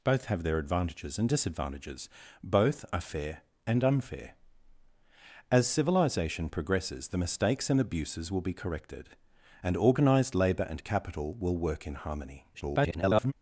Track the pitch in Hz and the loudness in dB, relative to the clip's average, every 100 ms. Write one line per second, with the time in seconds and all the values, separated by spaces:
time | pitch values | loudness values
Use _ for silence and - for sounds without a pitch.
0 | - 131 - 95 82 80 71 87 87 - | 2 0 0 -2 2 0 0 0 0 -4
1 | 73 85 117 143 - 80 69 69 71 65 | -8 -2 0 0 -2 -4 -6 -8 -12 -14
2 | - - - - 95 101 120 143 - 90 | -16 -18 -20 -16 2 4 4 0 -6 -6
3 | - 80 73 76 _ _ - 117 131 139 | -4 -6 -6 -8 _ _ 0 2 4 2
4 | - - - - - - - - - _ | -2 -12 -12 -18 -20 -20 -20 -20 -20 _
5 | _ - - - _ 123 120 - 151 185 | _ -20 -20 -20 _ 4 4 2 2 4
6 | 156 - 82 - 80 - 78 95 - 65 | 4 2 -2 -2 -4 -4 0 0 0 -10
7 | - 92 87 - 104 131 - 135 101 82 | -4 -2 -2 0 0 0 0 0 0 -2
8 | 71 - 82 95 90 87 92 78 - 65 | -4 -6 -4 -4 -4 -6 -6 -6 -8 -16
9 | - - _ _ - - 92 87 110 123 | -16 -20 _ _ -20 -8 -2 4 4 6
10 | 139 135 127 92 92 92 92 76 - 101 | 6 6 4 4 4 2 -2 -6 -2 -2
11 | - 78 76 110 90 87 82 76 76 71 | -2 -6 -6 -2 -2 0 0 -2 -6 -8
12 | 80 73 65 69 _ - 73 73 147 - | -6 -6 -8 -14 _ -8 -2 0 0 0
13 | 87 107 131 - | 2 4 2 -4